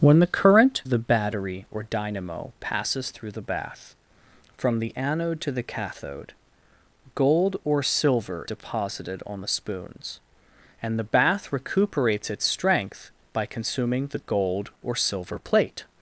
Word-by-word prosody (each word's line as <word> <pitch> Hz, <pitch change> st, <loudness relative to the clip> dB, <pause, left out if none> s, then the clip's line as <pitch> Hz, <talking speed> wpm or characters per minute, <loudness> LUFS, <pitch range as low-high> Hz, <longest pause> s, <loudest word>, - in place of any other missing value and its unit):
When 145 Hz, +1 st, +10 dB
the 175 Hz, +1 st, +5 dB
current 220 Hz, +7 st, +7 dB
the 120 Hz, -2 st, +2 dB
battery 105 Hz, -4 st, -1 dB
or 105 Hz, 0 st, -6 dB
dynamo 105 Hz, -6 st, -5 dB
passes 130 Hz, -1 st, -2 dB
through 110 Hz, -2 st, -11 dB
the -, -, -9 dB
bath -, -, -7 dB, 0.6 s
from 120 Hz, -3 st, 0 dB
the 115 Hz, 0 st, -4 dB
anode 160 Hz, +4 st, -2 dB
to 145 Hz, -, -2 dB
the 125 Hz, -2 st, -3 dB
cathode, 70 Hz, 0 st, -8 dB, 0.8 s
gold 170 Hz, +8 st, +3 dB
or 145 Hz, -2 st, +2 dB
silver 120 Hz, -, +1 dB
deposited 95 Hz, 0 st, -6 dB
on 100 Hz, -2 st, -8 dB
the 95 Hz, -, -11 dB
spoons, 95 Hz, -4 st, -4 dB, 0.6 s
and 115 Hz, 0 st, -2 dB
the 115 Hz, -, -2 dB
bath 185 Hz, -, +3 dB
recuperates 135 Hz, -, +1 dB
its -, -, -2 dB
strength -, -, +1 dB, 0.2 s
by -, -, -1 dB
consuming 125 Hz, +4 st, -2 dB
the -, -, -5 dB
gold 100 Hz, +1 st, -1 dB
or 120 Hz, 0 st, -4 dB
silver 95 Hz, -3 st, -1 dB
plate. -, -, +1 dB
120 Hz, 140 wpm, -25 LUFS, 105-145 Hz, 0.8 s, When